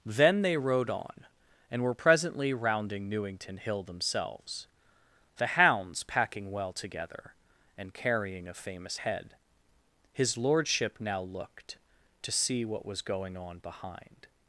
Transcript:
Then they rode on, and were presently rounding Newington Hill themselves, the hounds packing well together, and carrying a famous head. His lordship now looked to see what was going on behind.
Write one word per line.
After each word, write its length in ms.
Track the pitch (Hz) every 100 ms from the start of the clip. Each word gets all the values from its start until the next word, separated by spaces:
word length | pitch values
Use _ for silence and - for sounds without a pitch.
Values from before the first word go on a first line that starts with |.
Then 360 | 110 110 156 202
they 160 | 196 160
rode 320 | 131 127 117
on, 360 | 101 - - - _ _ _ _
and 140 | 120
were 100 | 123
presently 600 | 120 165 160 170 - 139
rounding 540 | 127 113 110 104 101 98
Newington 500 | 107 101 95 - 95
Hill 260 | 110 101
themselves, 840 | 90 87 - 110 87 53 - - - _ _ _ _ _ _ -
the 100 | 120
hounds 560 | 165 175 117 92 -
packing 460 | - 127 113 107 98
well 220 | 101 95
together, 600 | - 101 85 85 - - - _ _ _ -
and 160 | 95
carrying 540 | - 127 113 101 92 90
a 60 |
famous 440 | 87 - 92 92 -
head. 400 | 113 92 - - _ _ _ _ _ _ _
His 240 | - 123 117
lordship 600 | 127 156 151 - 110 -
now 220 | 107 98
looked 560 | 92 92 - - - - _ _ _ _
to 100 | -
see 320 | - - 123
what 220 | 113 107 -
was 160 | 98
going 340 | - 95 95 90
on 240 | 90 87
behind. 680 | 85 - 95 85 - - - _